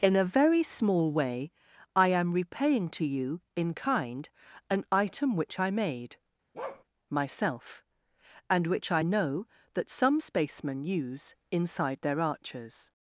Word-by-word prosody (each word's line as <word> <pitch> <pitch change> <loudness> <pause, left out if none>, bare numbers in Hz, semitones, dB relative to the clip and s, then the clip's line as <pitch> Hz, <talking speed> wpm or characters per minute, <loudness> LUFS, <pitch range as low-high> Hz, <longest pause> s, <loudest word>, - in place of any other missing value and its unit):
In 195 -1 +6
a 190 0 +5
very 305 - +5
small 185 - +2
way 140 -1 -1 0.4
I 190 0 +8
am 175 -1 +3
repaying 180 - +1
to 160 - -2
you 140 +3 -3
in 170 -1 -1
kind 145 - -1 0.4
an 195 0 0
item 205 +7 +2
which 160 +2 -3
I 185 0 +2
made, 165 - -3 0.9
myself, 145 -2 -3 0.7
and 180 -2 +4
which 180 - -1
I 160 -2 +3
know 175 - 0 0.3
that - - -3
some 275 +3 +4
spacemen 145 - -3
use 150 -6 -4 0.2
inside 170 -6 -1
their 145 +2 0
Archers. 130 -7 -5
175 Hz, 130 wpm, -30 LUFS, 145-195 Hz, 0.9 s, I